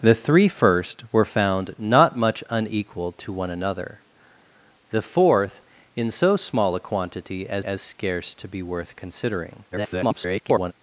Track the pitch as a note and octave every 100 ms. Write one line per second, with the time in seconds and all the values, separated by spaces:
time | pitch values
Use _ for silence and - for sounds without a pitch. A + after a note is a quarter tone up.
0 | A2+ A2+ - E3 G3+ - A2 F2+ F2+ -
1 | A#2 A2 G#2 A2 G2 F#2+ F#2 - A2 B2+
2 | E3 B2 A2+ - - A2+ G#2+ G#2+ G2+ -
3 | F2 - - F#2 F2+ F2 F#2+ F2+ - -
4 | _ _ _ _ _ _ _ _ _ A2
5 | - F3 F3+ A2 G2+ - _ _ _ -
6 | A#2 - F3+ G3+ - B2 G2 F2+ - G2
7 | F2+ F#2+ - F#2+ F#2 G2+ G2 G2 - -
8 | G2 F2 - - F#2+ G2 F2+ F2 E2 -
9 | F#2 - B2 F#2+ E2 - - - G#2 F#2
10 | A#2 - F2+ F#2+ - A#2 F2+ -